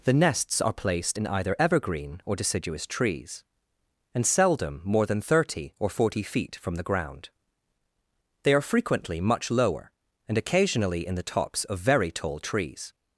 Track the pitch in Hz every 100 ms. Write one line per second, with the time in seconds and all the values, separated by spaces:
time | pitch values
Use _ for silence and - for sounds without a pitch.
0 | - 139 170 123 - - 110 - 101 87
1 | - - 107 98 92 98 165 170 - 80
2 | 71 80 - 98 - 98 85 76 - -
3 | 120 73 - - _ _ _ _ _ _
4 | _ 123 117 - 190 151 80 71 92 110
5 | 107 104 - 160 156 - 71 _ 101 -
6 | 113 110 98 127 - - - 85 87 95
7 | 76 67 - _ _ _ _ _ _ _
8 | _ _ _ _ 143 143 - 233 - 123
9 | - 82 98 117 - 120 113 73 - _
10 | _ _ - 110 - 180 196 120 98 87
11 | 85 92 - - - - - 95 101 139
12 | 87 - 80 73 - 107 78 - - _
13 | _